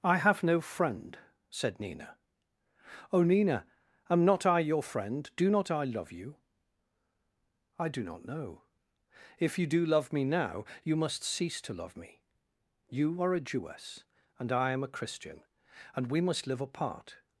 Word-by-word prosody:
"I 180 0 +6
have 200 +1 +5
no 170 -1 +4
friend," - - -3 0.3
said - - -3
Nina. - - -10 1.0
"Oh, 180 -2 +7
Nina, 180 -4 +4 0.4
am 175 0 +6
not 195 0 +5
I 175 -2 +7
your 155 -2 +2
friend? 125 +4 -5
Do 180 +2 +4
not 200 -2 +3
I 155 -3 0
love 120 -5 -5
you?" 110 - -13 1.4
"I - - -1
do - - -5
not - - -11
know. - - -9 0.7
If 165 +3 0
you 175 - +2
do 165 +3 +3
love 155 -2 +3
me 145 -3 +1
now, 165 +6 -1 0.2
you 160 -1 +1
must 160 0 -1
cease 175 -2 -1
to - - -8
love - - -11
me. - - -18 0.7
You 150 +7 0
are 180 +1 +3
a 180 - +2
Jewess, 135 - -8 0.4
and 125 0 -5
I 130 +1 +3
am 130 +1 -1
a - - -4
Christian, 135 - -9 0.5
and 125 -2 -3
we 150 +4 +2
must 175 -5 0
live 135 0 -3
apart. 135 -1 -6
160 Hz, 165 wpm, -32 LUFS, 135-175 Hz, 1.4 s, Oh